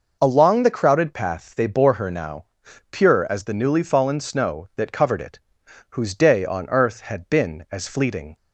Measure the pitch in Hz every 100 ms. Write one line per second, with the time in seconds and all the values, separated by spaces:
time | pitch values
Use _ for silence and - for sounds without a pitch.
0 | _ _ 139 131 160 226 247 - 151 147
1 | 160 - 92 82 - - 113 131 135 123
2 | 95 87 78 73 _ _ - - _ -
3 | 190 113 - 101 101 104 131 160 170 139
4 | 131 147 - 143 107 76 90 - 110 -
5 | 143 95 64 - _ _ _ - _ -
6 | 110 98 160 110 92 92 - 131 120 -
7 | - 101 85 151 98 78 - 98 - 139
8 | 131 95 73 80 _